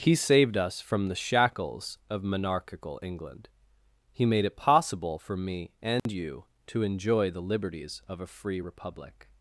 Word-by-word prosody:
He 165 +1 +6
saved 140 -7 +6
us 95 +1 -1
from 100 -3 -1
the 95 - -4
shackles 120 +4 +1
of 105 -2 -5
monarchical 95 -2 -4
England; 90 -3 -11 0.6
he 130 -2 +1
made 110 -3 +4
it 100 - -4
possible 100 - +3
for 100 +5 -7
me 90 -2 -6
and 120 +2 0
you 90 -6 -8 0.2
to 115 - -2
enjoy 100 0 +1
the 90 0 -9
liberties 90 -6 -5
of 95 -1 -10
a 95 - -11
free 95 -3 -5
republic." 90 -1 -13
100 Hz, 160 wpm, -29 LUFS, 90-115 Hz, 0.6 s, He